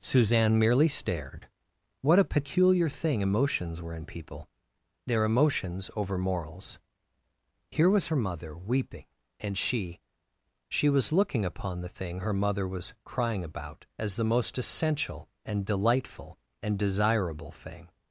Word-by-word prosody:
Suzanne 115 -2 +4
merely 120 +8 +4
stared. 80 - -3 0.6
What 160 +6 +5
a 200 - +6
peculiar 170 +4 +2
thing 145 -5 -2
emotions 95 -5 -1
were 85 0 -8
in 80 -1 -8
people 85 -2 -12 0.6
their 115 -3 +1
emotions 110 - +1
over 100 -3 -3
morals. 90 -2 -5 0.9
Here 165 +3 +3
was 200 -2 +4
her 160 - -1
mother, 85 - -4
weeping, 120 +10 -4 0.3
and 100 -2 -5
she 95 -7 +1 0.7
she 150 - +2
was 140 -1 +4
looking 160 - +1
upon 90 0 -6
the 90 0 -10
thing 90 0 -7
her 105 +2 -2
mother 100 -1 -1
was 95 -1 -4
crying 115 -6 -3
about 75 -2 -10
as 105 -3 0
the 115 - -2
most 115 +3 +1
essential 150 +4 +4 0.2
and 100 -2 -3
delightful 115 +6 -2 0.2
and 105 -1 -2
desirable 100 -6 0
thing. - - -15
105 Hz, 140 wpm, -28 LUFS, 90-130 Hz, 0.9 s, a